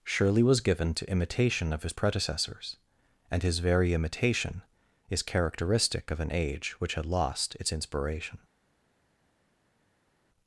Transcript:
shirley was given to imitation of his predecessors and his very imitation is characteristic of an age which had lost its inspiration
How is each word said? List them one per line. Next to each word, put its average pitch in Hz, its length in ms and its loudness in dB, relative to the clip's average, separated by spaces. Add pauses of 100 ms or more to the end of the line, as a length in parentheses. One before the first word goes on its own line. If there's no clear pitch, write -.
shirley 101 380 4
was 123 200 6
given 82 340 2
to - 140 -8
imitation 85 600 0
of 78 120 -4
his 85 100 -4
predecessors - 840 -2 (540)
and 85 120 2
his 85 160 2
very 90 340 4
imitation 87 720 -2 (460)
is - 140 -2
characteristic - 880 0
of 78 100 -2
an 78 100 -2
age 76 480 -4
which - 160 -4
had 82 100 -2
lost 90 540 -2
its - 140 -4
inspiration 76 680 -4 (2000)